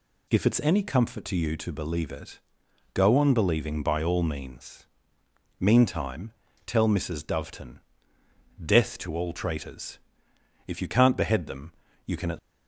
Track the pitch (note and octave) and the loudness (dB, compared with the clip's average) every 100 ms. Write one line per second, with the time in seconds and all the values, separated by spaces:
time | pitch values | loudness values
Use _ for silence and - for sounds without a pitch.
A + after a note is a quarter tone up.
0 | _ _ _ G#2+ - - D3 G3 G3+ C3 | _ _ _ 2 2 0 2 2 2 2
1 | A#2 - - F2+ D#2 D#2+ - D#2 D#2 E2+ | 2 -2 -4 -2 0 -2 -6 -6 -2 -2
2 | D2 C#2+ E2 - _ _ _ _ _ - | -4 -8 -14 -18 _ _ _ _ _ 4
3 | G2 C3 D3 A#2+ F#2+ D#2+ D2 D#2 C#2+ D#2 | 4 6 4 4 2 0 -2 -2 0 0
4 | E2 F2+ E2 C#2+ C2 B1 - - _ _ | 0 2 0 -2 -8 -14 -20 -20 _ _
5 | _ _ _ _ _ _ G2 A#2+ A#2 E2 | _ _ _ _ _ _ 4 6 6 0
6 | C2+ C2+ A2 _ _ _ - A2+ A2 G2+ | -6 -8 -12 _ _ _ -2 2 4 2
7 | - D#2 - E2 D#2+ - C2 B1 _ _ | 0 -8 -2 -4 -4 -12 -16 -18 _ _
8 | _ _ _ _ _ - E2 G#2+ A2+ - | _ _ _ _ _ -14 4 4 4 -8
9 | E2+ D#2+ F2 E2 F2+ D#2+ D#2 D2 - - | -8 -4 -6 -4 -4 -4 -8 -14 -16 -16
10 | _ _ _ _ _ _ - F2 F2 A#2+ | _ _ _ _ _ _ -10 -6 -2 2
11 | B2+ A#2+ - A2 C#2+ C2+ D#2 _ _ _ | 2 2 0 0 -2 -12 -14 _ _ _
12 | - F2 F2+ D#2+ _ _ | -6 -4 -4 -6 _ _